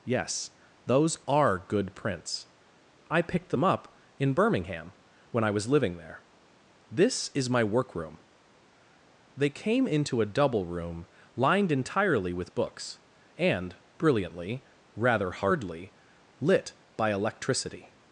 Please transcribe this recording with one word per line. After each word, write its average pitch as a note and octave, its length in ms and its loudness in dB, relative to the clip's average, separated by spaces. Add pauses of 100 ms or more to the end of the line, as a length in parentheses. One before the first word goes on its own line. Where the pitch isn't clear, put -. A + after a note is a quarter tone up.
Yes, - 480 -4 (340)
those D3+ 400 2
are B2+ 420 2
good G2 280 -2
prints. - 520 -8 (640)
I E3 120 2
picked - 280 -4
them C#3+ 140 0
up D#3 340 0 (200)
in C#3 160 0
Birmingham F#2 600 0 (380)
when A2+ 120 2
I G#2+ 60 4
was G#2 180 0
living A#2+ 300 2
there. E2 240 -16 (680)
This F3+ 440 0
is B2+ 160 -2
my B2 140 2
workroom." F2+ 560 -2 (1160)
They C#3+ 140 0
came A#3+ 360 0
into C#3+ 360 0
a G#2 40 4
double A2+ 400 0
room E2+ 400 -6 (300)
lined E3 360 2
entirely C3 640 0
with F2+ 220 -6
books, - 440 -6 (360)
and G2 400 -2 (220)
brilliantly, G2 680 0 (300)
rather G#2 360 2
hardly, F#2+ 600 -2 (460)
lit - 360 0 (200)
by G#2+ 160 0
electricity. G2+ 800 -4 (200)